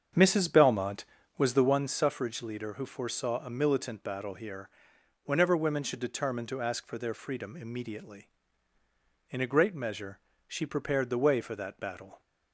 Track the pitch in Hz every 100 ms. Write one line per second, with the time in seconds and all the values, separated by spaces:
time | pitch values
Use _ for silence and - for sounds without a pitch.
0 | _ - 185 208 170 160 139 104 98 101
1 | - _ _ - 135 123 127 139 139 -
2 | 147 - 123 - 117 107 107 104 101 -
3 | 120 - 127 117 139 120 147 135 - 107
4 | 107 98 104 92 110 95 98 _ _ _
5 | _ _ - 143 175 170 156 147 139 127
6 | 120 - 135 120 117 131 120 120 - 117
7 | 120 110 - 127 101 160 113 123 117 104
8 | 110 101 - _ _ _ _ _ _ _
9 | _ _ _ 127 127 139 202 165 117 101
10 | 98 98 _ _ _ - 156 143 - 139
11 | 123 120 147 127 - 104 95 - 98 90
12 | 95 - _ _ _